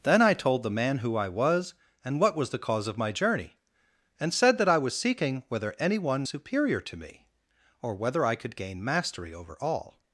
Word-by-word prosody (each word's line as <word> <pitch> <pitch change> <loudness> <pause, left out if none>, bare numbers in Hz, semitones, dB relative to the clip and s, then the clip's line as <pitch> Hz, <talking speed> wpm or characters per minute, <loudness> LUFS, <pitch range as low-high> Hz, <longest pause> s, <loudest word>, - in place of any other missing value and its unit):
Then 205 +3 +6
I 220 -3 +8
told 130 -6 0
the 110 - -3
man 125 +6 0
who 120 -1 -3
I 105 -3 -1
was 175 - +1 0.3
and 140 +3 -3
what 215 -4 +5
was 140 -5 -2
the - - -5
cause 110 -1 -2
of 110 - -6
my 110 -2 -1
journey, 95 - -1 0.6
and 155 +3 -2
said 245 +8 +6
that 210 -5 +4
I 170 - +7
was 130 -6 -1
seeking 150 - -1
whether 110 -3 -4
any 185 +7 +1
one 135 -5 -1
superior 260 - -1
to - - -11
me, 80 - -17 0.5
or 115 -3 -5
whether 125 - 0
I 115 - +2
could 115 -1 -10
gain 95 -1 -9
mastery 135 - -2
over 85 -2 -15
all. - - -4
130 Hz, 215 wpm, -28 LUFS, 110-170 Hz, 0.6 s, I